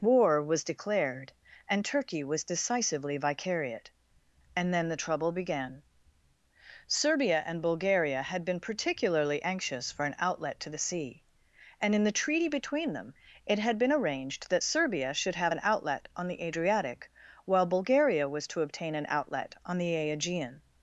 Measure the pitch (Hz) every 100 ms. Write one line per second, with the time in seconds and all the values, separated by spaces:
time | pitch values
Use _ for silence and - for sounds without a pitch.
0 | 208 254 202 151 147 160 - 156 202 208
1 | 143 127 135 _ - - - 202 202 277
2 | 262 160 139 151 - 175 - 240 - 147
3 | 143 143 143 143 185 175 135 113 - _
4 | _ _ _ _ _ 180 180 175 165 156
5 | - 151 165 175 180 147 127 135 _ _
6 | _ _ _ _ _ _ - - - -
7 | 294 311 247 160 - 170 165 165 190 190
8 | 151 131 139 185 170 180 - 214 339 359
9 | 208 160 147 147 175 185 - 127 - -
10 | 147 - 180 175 151 - 156 151 - 180
11 | 135 - _ _ _ _ - - 208 208
12 | 208 208 - 320 339 285 - 294 320 135
13 | 104 - - - - 208 220 220 247 294
14 | 180 135 131 - - 180 - 311 330 175
15 | 131 151 190 170 170 160 202 220 - 135
16 | - - 180 175 170 160 170 214 139 127
17 | - _ - - - 190 180 185 190 269
18 | 294 160 143 147 - 175 147 - 165 151
19 | 147 151 - 139 - - - 180 175 165
20 | 151 151 170 180 127 135 _ _